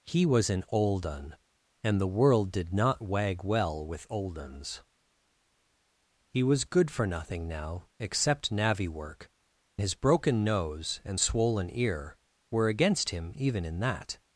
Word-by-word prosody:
He 175 +1 +2
was 120 - +4
an 95 -2 -1
old 100 -4 +1
un, 70 -3 -9 0.5
and 105 -3 +2
the 95 - +1
world 110 -1 +4
did 90 -2 -4
not 120 +5 +2
wag 100 -2 -2
well 95 -7 -1
with 85 0 -10
old 95 -6 -5
uns. 70 -1 -10 1.5
He 130 - +1
was 135 0 +3
good 180 -3 +3
for 125 -6 -1
nothing 85 -2 -6
now 80 +2 -8
except 125 +8 +1
navvy 105 -2 +1
work, 80 -1 -11 0.5
his 100 -3 0
broken 135 - +3
nose 85 -7 -2
and 95 -2 -5
swollen 115 -4 +2
ear 95 -12 -3 0.3
were 115 -1 +2
against 165 - +3
him 85 -2 -7
even 130 -9 -1
in 80 +2 -7
that. - - -3
100 Hz, 150 wpm, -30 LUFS, 85-115 Hz, 1.5 s, was